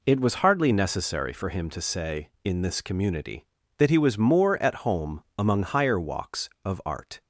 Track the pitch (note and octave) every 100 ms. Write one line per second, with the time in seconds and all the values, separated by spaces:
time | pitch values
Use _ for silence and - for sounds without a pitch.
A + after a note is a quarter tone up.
0 | - C3+ B2 - F#3+ G3 D3+ G2+ F#2+ F#2+
1 | - D#2 C2 B1+ F#2 F2 E2 F2 - F#2
2 | D#2+ D#2 - _ G2+ F2+ F2+ - - F#2
3 | G2+ D#2+ - G#1+ _ _ _ _ C#3+ D#3+
4 | D3 G#2 A2+ E3+ G3 G3 C3+ - B2 F2+
5 | D2+ D#2 _ - G#2 G2+ F#2 C#3 C#3 G2+
6 | D#2 C2 - - - _ G2 F2 D2+ D2
7 | - -